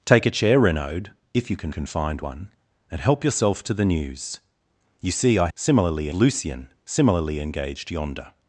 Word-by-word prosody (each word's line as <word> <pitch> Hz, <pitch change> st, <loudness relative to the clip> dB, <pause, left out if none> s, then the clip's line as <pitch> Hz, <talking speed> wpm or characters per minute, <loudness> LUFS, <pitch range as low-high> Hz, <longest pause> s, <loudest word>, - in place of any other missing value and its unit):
"Take -, -, +7 dB
a -, -, +4 dB
chair, -, -, +5 dB
Renaud, 80 Hz, +7 st, 0 dB, 0.2 s
if 120 Hz, 0 st, -1 dB
you 100 Hz, -, -2 dB
can 80 Hz, -, -8 dB
can 75 Hz, 0 st, -7 dB
find 75 Hz, 0 st, -4 dB
one, -, -, -10 dB, 0.4 s
and -, -, -8 dB
help 140 Hz, +2 st, +2 dB
yourself 105 Hz, -8 st, +1 dB
to 115 Hz, -, -2 dB
the 105 Hz, -1 st, +1 dB
news. 70 Hz, -7 st, -3 dB, 0.6 s
You 90 Hz, -, -3 dB
see 115 Hz, +3 st, +3 dB
I 85 Hz, -1 st, +3 dB
similarly 75 Hz, -3 st, +2 dB
Lucien 90 Hz, -, 0 dB, 0.2 s
similarly 75 Hz, -3 st, +2 dB
engaged 70 Hz, -1 st, -7 dB
yonder." 75 Hz, -5 st, -7 dB
85 Hz, 170 wpm, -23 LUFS, 75-105 Hz, 0.6 s, Take